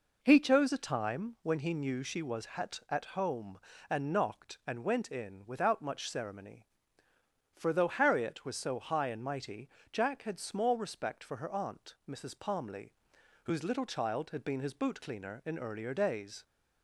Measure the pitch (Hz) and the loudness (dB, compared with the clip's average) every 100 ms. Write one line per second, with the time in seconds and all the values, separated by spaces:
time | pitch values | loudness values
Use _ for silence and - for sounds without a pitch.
0 | _ _ - 285 294 269 277 277 - 123 | _ _ 8 8 10 6 6 0 -2 0
1 | 107 127 226 233 160 160 156 160 139 127 | 2 0 -4 -4 0 0 2 0 0 -2
2 | 135 170 147 113 - - 185 - - 147 | -2 -4 -2 -4 -4 -6 -6 -8 -2 -2
3 | - 185 190 123 101 95 - - - 151 | -2 -2 0 -2 -6 -14 -18 -20 -2 0
4 | 139 190 120 - - - - 120 135 247 | 2 2 2 -2 -16 -12 -8 -4 0 0
5 | - 131 104 95 101 127 190 - 147 131 | 0 -6 -6 -12 -12 2 2 2 -2 -4
6 | - 135 107 98 98 113 _ _ _ _ | -4 -4 -4 -8 -14 -18 _ _ _ _
7 | _ _ _ _ _ _ 165 160 175 - | _ _ _ _ _ _ 0 4 2 6
8 | 285 165 113 - 135 - 151 123 - 160 | 6 6 2 -4 -8 -4 -2 -4 0 0
9 | 135 110 131 139 - 107 131 - - - | 0 -2 -4 -4 -6 -12 -14 -20 -6 0
10 | 254 277 226 180 - 196 240 240 202 - | 0 0 -8 -8 -6 0 2 2 -2 -4
11 | 117 - - 127 160 196 151 - - - | -6 -6 -10 -8 -4 -4 -4 -8 -18 -18
12 | - 135 131 - - 190 113 98 110 _ | -14 -10 -10 -8 -4 -2 -4 -8 -12 _
13 | _ _ _ _ - 160 170 254 254 - | _ _ _ _ -4 -2 0 -2 -2 0
14 | 113 117 156 147 147 135 139 - 269 208 | 0 0 -2 -6 -2 -2 -4 -2 -2 -2
15 | - 110 95 113 160 160 117 107 117 151 | -8 -6 -6 -8 -6 -4 -4 -4 -4 2
16 | 202 110 101 - _ _ _ _ | 2 0 -6 -16 _ _ _ _